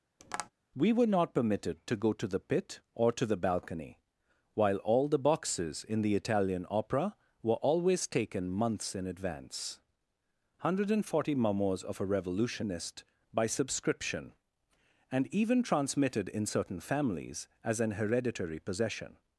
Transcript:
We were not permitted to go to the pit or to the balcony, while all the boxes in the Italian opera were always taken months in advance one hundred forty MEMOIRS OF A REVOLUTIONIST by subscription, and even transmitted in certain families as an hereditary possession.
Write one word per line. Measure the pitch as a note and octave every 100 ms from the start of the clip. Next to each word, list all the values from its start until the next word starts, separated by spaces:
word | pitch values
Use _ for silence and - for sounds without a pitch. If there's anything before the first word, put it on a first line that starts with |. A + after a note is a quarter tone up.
| _ _ - - - _ _ B2+
We | F#3
were | A#3 A#3
not | F#3+ E3+
permitted | D3 A2+ G2+ F#2 D#2+ -
to | G#2+
go | A2
to | G#2+ G#2
the | F2+
pit | _ D3 - - _
or | - A#2
to | A#2 A#2
the | G2
balcony, | F#2 F2+ - E2+ C#2 - _ _ _ _ _
while | - G#2 G2
all | - A#2+ D3
the | D3+
boxes | C3+ D#3 - - E2 C#2+
in | - A2
the | G#2+ G2
Italian | - G#2+ G2 F2+ F2+
opera | G#2 - C3 F#3+ - _ _
were | A2 A2+
always | C3 E3+ F3 F#3 -
taken | C#3 A2 G2+ F2+
months | F#2 A#2 G#2 -
in | G2+ F#2
advance | F2+ F#2+ D2 B1+ - - - _ _ _ _ _ _ _ _
one | D#3 F#3+
hundred | G3+ G#3+
forty | G3 D#3+ C#3+
MEMOIRS | C#3 A2+ G2+ G2 F#2
OF | - G2
A | G2
REVOLUTIONIST | G2 F2+ F#2 A#2 - A2 E2+ - - - _ _
by | A2+ A2+
subscription, | - C3+ - - - - E2+ B1+ _ _ _ _ _ _ _ _
and | C3 C3+
even | F#3+ A3 B3+
transmitted | A#3+ D#3 C#3 C#3+ C3+ A#2 F2+
in | G#2+
certain | G#2+ G#2+ F#2+ F2+
families | - C#3 C#3 E2 B1 - - _
as | - A2
an | A2
hereditary | G2+ G#2+ A#2+ B2 - F2 D#2+
possession. | - F2+ A2+ - - - _